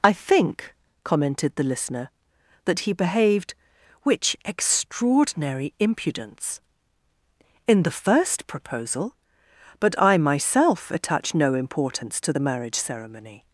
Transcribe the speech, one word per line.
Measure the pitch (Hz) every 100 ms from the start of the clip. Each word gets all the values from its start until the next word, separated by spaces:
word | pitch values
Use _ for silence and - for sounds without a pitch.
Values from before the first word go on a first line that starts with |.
"I | 202
think," | 208 - 381 175 - - _ _ _
commented | - 156 143 139 147
the | -
listener, | 139 127 - 123 127 _ _ _ _ _
"that | - 185
he | -
behaved | 185 180 220 214 208 - - _ _ _ _
which | 277 240 - -
extraordinary | - - - - - - 240 262 294 - 143 131 143 _
impudence." | 214 220 - 127 107 - - - _ _ _ _ _ _ _ _ _ _ -
"In | 208
the | 170
first | - - 262 359 - -
proposal? | - - 120 117 127 214 _ _ _ _ _ - _
But | 208 -
I | 196 190
myself | 147 147 - 254 330 190 -
attach | 165 - 156 -
no | 165 143
importance | 131 131 - 135 - 113 -
to | -
the | 143
marriage | 139 123 120 -
ceremony." | - 117 113 110 110 104 _